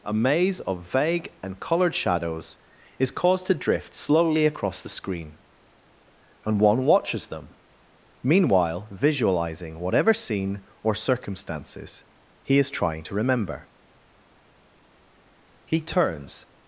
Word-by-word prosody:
A 105 - -6
maze 155 - +3
of 90 -2 -6
vague 155 - -1
and 95 0 -9
colored 170 0 +1
shadows 85 -2 -1 0.4
is 130 -1 +2
caused 185 +1 +1
to 190 - +5
drift - - -2
slowly 155 0 +3
across 100 - -2
the - - -6
screen, 80 -5 -1 1.1
and 110 -1 -1
one 105 +5 +4
watches - - +3
them, - - -13 0.7
meanwhile 105 - +2
visualizing 90 - -1
whatever 90 - +3
scene 100 - +1 0.2
or 110 -1 0
circumstances 100 - -1 0.4
he 135 - +2
is 140 0 +3
trying 80 - -1
to 80 +5 -6
remember. 110 - -2 2.0
He 160 0 -1
turns 155 - 0
105 Hz, 115 wpm, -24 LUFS, -, 2.0 s, to